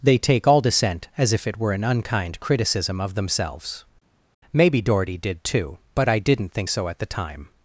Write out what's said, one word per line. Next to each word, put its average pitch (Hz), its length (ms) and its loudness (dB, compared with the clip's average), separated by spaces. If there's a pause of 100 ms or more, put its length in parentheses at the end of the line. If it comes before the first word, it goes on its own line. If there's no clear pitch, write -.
They 131 140 6
take 123 280 2
all 143 160 8
dissent 107 460 0 (100)
as 120 160 2
if - 140 -2
it 107 100 -6
were 110 140 -2
an 98 120 -2
unkind 110 560 -2
criticism 104 600 -2
of 95 160 -6
themselves. 92 720 -4 (680)
Maybe 147 300 4
Doherty 95 360 0
did 90 260 -6
too, 85 340 -4 (180)
but 131 120 2
I 110 120 2
didn't 107 340 0
think 95 160 -4
so 92 220 -4
at 85 100 -8
the - 80 -6
time." 76 440 -8 (140)